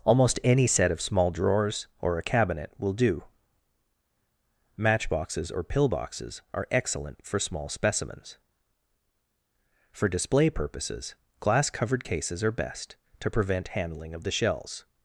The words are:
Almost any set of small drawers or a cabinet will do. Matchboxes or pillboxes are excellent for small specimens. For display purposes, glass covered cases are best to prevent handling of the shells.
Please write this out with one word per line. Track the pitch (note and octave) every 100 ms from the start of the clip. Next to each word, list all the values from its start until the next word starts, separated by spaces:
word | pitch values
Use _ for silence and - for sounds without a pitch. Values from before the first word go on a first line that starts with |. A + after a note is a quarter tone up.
Almost | - B2+ B2+ -
any | B2 B2+
set | B2 - F2+
of | E2
small | - G2 F2+
drawers | E2+ G2 G2+ G#2+ - - _
or | F2+ E2+
a |
cabinet | - A#2+ G2 D#2 - -
will | G2+
do. | G2+ A#2+ D#2 - _ _ _ _ _ _ _ _ _ _ _ _ _ _ -
Matchboxes | A2 A2 - D#2+ - - -
or | -
pillboxes | F2 C3+ C#3+ D2+ - - A#1+ - _
are | - -
excellent | B2+ - - C#2+ -
for | - G2
small | - E2 C#2+
specimens. | - G#2+ - - - - - _ _ _ _ _ _ _ _ _ _ _ _ _ _ _
For | - G#2
display | F2+ - C3+ D#3+
purposes, | - D2 C2 - A#1 - - _ _
glass | G#2 A#2 D3
covered | - A2+ B2+
cases | - D#2+ - F2
are | G#2+
best | A#2 C2 - - - _ _
to | G#2+
prevent | A#2 G2 F#2 -
handling | G#2+ E2+ D#2 D#2+
of | E2 F#2
the |
shells. | - A2 D#2+ - - _ _